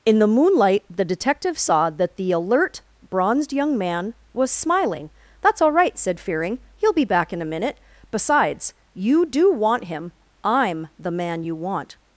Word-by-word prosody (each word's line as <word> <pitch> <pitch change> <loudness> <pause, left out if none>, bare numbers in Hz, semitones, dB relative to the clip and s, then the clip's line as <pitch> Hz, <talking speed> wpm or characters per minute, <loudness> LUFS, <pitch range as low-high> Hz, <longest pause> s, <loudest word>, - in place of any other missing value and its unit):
In 220 -1 +5
the 215 - +6
moonlight 220 - +4
the 190 +2 -2
detective 285 - -2
saw 165 - +3
that 175 +3 -3
the 185 -1 -2
alert, 200 - +1 0.3
bronzed 230 +11 0
young 280 0 0
man 180 +2 -4 0.2
was 260 +1 +1
smiling. 320 - +1 0.3
"That's 410 -1 +3
all 310 -1 +6
right," 350 +3 +3
said 180 -2 -2
Fearing. 180 +6 -4 0.2
"He'll 435 0 +3
be 310 -8 +1
back 175 -6 0
in 180 -3 -6
a - - -5
minute. 160 - -5 0.3
Besides, 290 +7 +2 0.2
you 270 - +2
do 345 +6 +3
want 235 -2 0
him. 165 0 -10 0.3
I'm 205 -8 0
the 180 - -6
man 170 -1 -5
you 165 0 -6
want." 175 +3 -7
210 Hz, 175 wpm, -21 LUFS, 175-285 Hz, 0.3 s, the